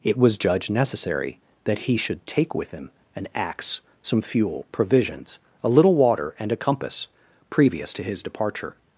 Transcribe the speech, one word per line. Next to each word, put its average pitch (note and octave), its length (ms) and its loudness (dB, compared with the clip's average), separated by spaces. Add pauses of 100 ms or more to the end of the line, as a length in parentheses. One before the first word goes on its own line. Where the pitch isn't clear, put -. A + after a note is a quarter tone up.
It A2 140 0
was A#2+ 200 6
judged F#2 360 0
necessary F2 680 0 (260)
that G#2+ 140 0
he A#2+ 180 0
should - 300 -4
take - 280 -2
with - 160 -4
him C#2 200 -14 (240)
an F#2+ 200 -8
axe, - 460 -2 (200)
some A2+ 200 0
fuel, F#2+ 500 -2
provisions, G2 680 0 (240)
a A2 60 0
little E3 260 6
water, A#2 440 2
and A2 140 -4
a A2+ 40 0
compass, - 520 -4 (420)
previous G#2 440 2
to G2 80 -8
his G2 200 -8
departure. - 540 -8 (220)